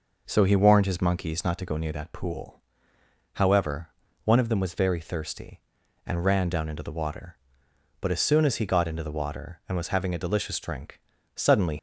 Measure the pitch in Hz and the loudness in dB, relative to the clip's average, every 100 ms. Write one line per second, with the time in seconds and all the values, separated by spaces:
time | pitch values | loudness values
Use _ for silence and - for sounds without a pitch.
0 | _ _ - - 95 101 104 104 98 87 | _ _ -2 2 4 6 8 6 4 0
1 | 90 90 80 80 92 85 90 78 80 78 | 0 0 -4 -4 -4 -4 -4 -4 -4 -6
2 | 78 - 92 - - _ _ _ _ _ | -10 -6 -6 -6 -10 _ _ _ _ _
3 | _ _ _ - 95 101 78 73 82 _ | _ _ _ 2 4 4 2 -6 -8 _
4 | _ _ - 120 117 107 92 - 95 85 | _ _ 2 2 4 0 -2 0 0 0
5 | - 82 78 - - - _ _ _ _ | -4 -8 -6 -12 -14 -16 _ _ _ _
6 | - 85 92 98 90 82 78 76 76 78 | -4 0 2 2 2 0 -2 -6 -6 -4
7 | 78 - 85 - _ _ _ _ _ _ | -4 -6 -14 -20 _ _ _ _ _ _
8 | 95 90 - 151 151 - 101 90 85 80 | -4 -2 2 2 2 0 0 0 0 -4
9 | 76 76 73 73 73 82 - 90 - 95 | -4 -4 -4 -6 -12 -16 -6 -4 -2 -2
10 | 92 85 85 104 - - - 69 71 - | -2 -4 -2 -2 -4 -8 -8 -8 -10 -20
11 | _ _ _ - - 123 87 76 | _ _ _ -4 2 2 2 0